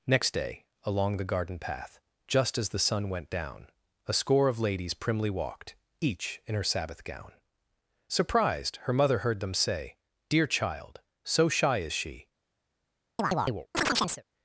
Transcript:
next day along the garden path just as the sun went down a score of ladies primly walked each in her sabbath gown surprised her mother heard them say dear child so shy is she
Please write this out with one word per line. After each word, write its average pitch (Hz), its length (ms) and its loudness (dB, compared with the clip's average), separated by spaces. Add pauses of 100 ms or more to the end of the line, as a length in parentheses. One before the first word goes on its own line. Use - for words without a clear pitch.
next 127 240 4
day 67 340 -4 (180)
along 101 340 0
the 95 140 -2
garden 90 280 -2
path - 400 -8 (280)
just 131 300 2
as 113 120 -2
the 98 120 -2
sun 101 280 0
went 90 200 -4
down 69 400 -6 (380)
a 110 60 -2
score 135 340 4
of 117 120 0
ladies 95 360 -2
primly 107 340 0
walked 82 460 -6 (240)
each - 480 -4
in 107 80 -2
her 101 80 0
sabbath 80 400 -4
gown - 300 -12 (760)
surprised 160 680 2 (100)
her 127 60 2
mother 131 260 4
heard 110 220 0
them 95 120 -2
say 85 440 -2 (300)
dear 156 200 2
child - 540 -4 (220)
so 165 260 4
shy 135 280 2
is 80 160 -4
she 65 340 -6 (2250)